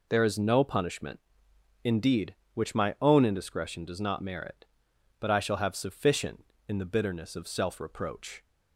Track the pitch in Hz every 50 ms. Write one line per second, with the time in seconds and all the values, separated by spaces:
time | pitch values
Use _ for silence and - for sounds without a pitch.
0 | _ _ 113 117 113 107 101 107 104 107 117 131 139 - - 101 90 82 - -
1 | 76 69 60 - _ _ _ _ _ _ _ _ _ _ _ _ _ 120 117 107
2 | 101 135 131 110 92 - - _ _ _ _ 113 110 - - 113 101 104 - _
3 | 135 143 151 147 127 110 98 95 - - - 90 82 - - 82 85 82 87 95
4 | 104 101 95 - 95 95 92 82 - - - _ - _ _ _ _ _ _ _
5 | _ _ _ _ - 104 107 101 - - 104 95 101 95 - - - 98 - -
6 | - 143 147 - - 78 57 - - _ _ _ _ - 104 98 95 87 90 113
7 | 104 101 90 82 80 - - 85 85 - - - 98 90 - - 80 78 - -
8 | 98 80 60 - - - - - _ _ _ _ _ _ _